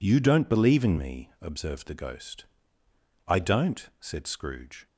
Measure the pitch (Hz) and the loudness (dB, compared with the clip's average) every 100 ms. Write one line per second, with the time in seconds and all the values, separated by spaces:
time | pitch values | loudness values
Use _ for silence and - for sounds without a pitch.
0 | 98 135 135 156 143 110 117 147 120 80 | 4 4 6 4 4 4 6 4 4 0
1 | 67 64 - _ 85 76 80 69 - 73 | -2 -10 -14 _ -12 -8 -8 -8 -10 -10
2 | 67 62 - - - _ _ _ _ _ | -10 -12 -16 -18 -20 _ _ _ _ _
3 | _ _ - 92 85 107 175 - - _ | _ _ -2 0 2 2 0 -4 -12 _
4 | - 78 - - 73 65 62 - _ | -12 -10 -10 -10 -10 -10 -14 -20 _